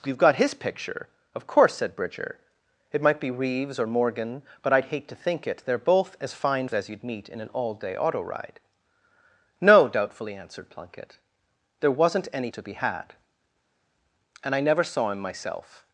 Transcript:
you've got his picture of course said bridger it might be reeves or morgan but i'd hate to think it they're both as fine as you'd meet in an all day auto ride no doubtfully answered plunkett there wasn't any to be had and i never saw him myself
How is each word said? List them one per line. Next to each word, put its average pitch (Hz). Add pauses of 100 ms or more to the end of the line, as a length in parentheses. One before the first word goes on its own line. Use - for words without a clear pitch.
you've 135
got 151
his 285
picture - (260)
of -
course -
said 98
bridger - (520)
it 147
might 151
be 170
reeves 131
or 120
morgan 117 (220)
but 135
i'd 131
hate -
to 131
think 175
it -
they're 123
both 185
as 131
fine 135
as 101
you'd 107
meet 110
in 113
an 110
all 120
day 98
auto 147
ride - (1000)
no 185
doubtfully 104
answered 95
plunkett - (600)
there 143
wasn't 170
any 123
to 110
be 101
had 98 (1300)
and 135
i 139
never 151
saw 113
him 98
myself -